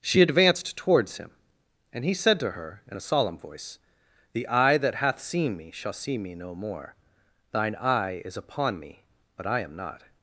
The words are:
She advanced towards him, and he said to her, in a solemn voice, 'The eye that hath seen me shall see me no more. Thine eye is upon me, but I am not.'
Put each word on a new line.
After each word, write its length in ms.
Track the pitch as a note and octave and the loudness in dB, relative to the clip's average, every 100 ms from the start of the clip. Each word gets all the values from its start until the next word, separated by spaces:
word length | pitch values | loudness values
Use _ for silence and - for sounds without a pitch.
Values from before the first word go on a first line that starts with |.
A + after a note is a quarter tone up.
She 200 | - F3+ | 4 6
advanced 540 | F3 D3 F#3 F3 - | 8 8 6 4 -4
towards 420 | - - E3 G2 - | -4 4 4 4 -8
him, 140 | E2+ _ _ _ _ _ _ | -14 _ _ _ _ _ _
and 100 | A#2+ | -6
he 100 | D3 | -4
said 260 | F#3+ A3+ F#3+ | 0 2 2
to 120 | A#2 | 0
her, 300 | F2 D#2+ G2+ - | -6 -12 -14 -14
in 60 | |
a 60 | G2 | -12
solemn 360 | - D3+ G#2 E2 | 0 2 2 -2
voice, 420 | D#2 D2 - - _ _ _ _ _ | -14 -14 -16 -18 _ _ _ _ _
'The 140 | A#2 A#2+ | -8 0
eye 300 | A#2+ C3 D3+ | 4 6 4
that 180 | C3 | 2
hath 240 | A2 C#3 - | 0 -2 -2
seen 380 | - F3 D3+ F2+ | -4 -2 0 -2
me 140 | D#2+ | -10
shall 220 | - G#2 | -10 -8
see 240 | - - B2 | -8 -6 -4
me 180 | F#2+ | -6
no 200 | F2 F2+ | -8 -10
more. 400 | F2 G#2+ F2 C2 _ _ _ _ _ _ | -8 -6 -8 -12 _ _ _ _ _ _
Thine 240 | A2 G#2+ | -2 -2
eye 460 | G#2+ B2+ B2 F#2+ F#2 | -2 0 0 0 -6
is 120 | F#2+ G2 | -8 -12
upon 420 | - - C3+ F#2 | -10 -2 -2 -2
me, 240 | D2 - _ _ _ - | -10 -18 _ _ _ -10
but 80 | F#2 | -4
I 140 | A#2+ | -4
am 140 | D#2+ | -4
not.' 280 | D#2+ F2+ - - _ | -8 -10 -12 -20 _